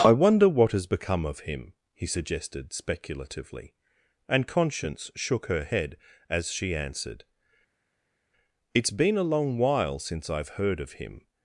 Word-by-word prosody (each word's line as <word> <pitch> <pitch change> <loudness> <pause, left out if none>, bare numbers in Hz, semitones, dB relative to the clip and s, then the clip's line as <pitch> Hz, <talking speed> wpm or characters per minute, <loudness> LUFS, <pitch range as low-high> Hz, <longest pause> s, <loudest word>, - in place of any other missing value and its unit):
"I 110 - +11
wonder 200 - +8
what 115 -9 +5
has 95 -3 -1
become 90 -2 -1
of 75 - -6
him," 70 -5 -9 0.2
he - - -8
suggested 70 -2 -5
speculatively, - - -8 0.6
and 130 0 +3
Conscience 150 - -1
shook - - -2
her - - -1
head - - -2 0.3
as 85 0 -1
she 95 -3 -2
answered, 70 -3 -6 1.5
"It's 120 0 +4
been 200 - +3
a 195 - +2
long 150 -7 0
while 125 - +2
since 80 -2 -6
I've 75 -2 -4
heard 100 -4 -1
of 70 - -9
him." - - -13
100 Hz, 145 wpm, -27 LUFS, -, 1.5 s, I